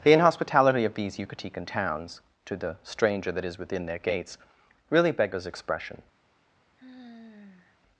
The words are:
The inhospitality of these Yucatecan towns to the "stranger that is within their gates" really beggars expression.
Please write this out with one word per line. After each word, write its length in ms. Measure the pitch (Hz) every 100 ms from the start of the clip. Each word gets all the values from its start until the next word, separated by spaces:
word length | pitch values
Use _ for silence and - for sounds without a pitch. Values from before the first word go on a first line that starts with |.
The 100 | 147
inhospitality 680 | 156 170 - - 143 135 131
of 120 | 110
these 220 | - 101 -
Yucatecan 500 | 98 - 98 - 87
towns 540 | 113 95 78 85 - _ _
to 100 | -
the 220 | 95 90 80
"stranger 500 | - - 107 101 92
that 140 | 87
is 140 | 90 87
within 260 | 87 92
their 140 | 85 87
gates" 400 | 110 98 82 - - _ _ _ _
really 220 | 156 170
beggars 340 | 135 104 95
expression. 560 | 90 - - 78 - - _ _ _ _ _ _ _ _ 254 254 247 233 226 208 202 185 180 _ _